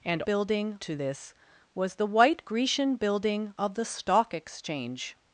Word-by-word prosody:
And 170 Hz, -3 st, -1 dB
building 210 Hz, 0 st, 0 dB
to 160 Hz, -6 st, -6 dB
this 140 Hz, -2 st, -6 dB, 0.4 s
was 185 Hz, 0 st, -3 dB
the 210 Hz, -, +1 dB
white 235 Hz, +10 st, +6 dB
Grecian 260 Hz, +4 st, +1 dB
building 210 Hz, -1 st, -1 dB
of 200 Hz, 0 st, -2 dB
the 230 Hz, -, -2 dB
Stock 225 Hz, +2 st, +2 dB
Exchange. 140 Hz, -6 st, -7 dB
205 Hz, 145 wpm, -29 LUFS, 175-220 Hz, 0.4 s, white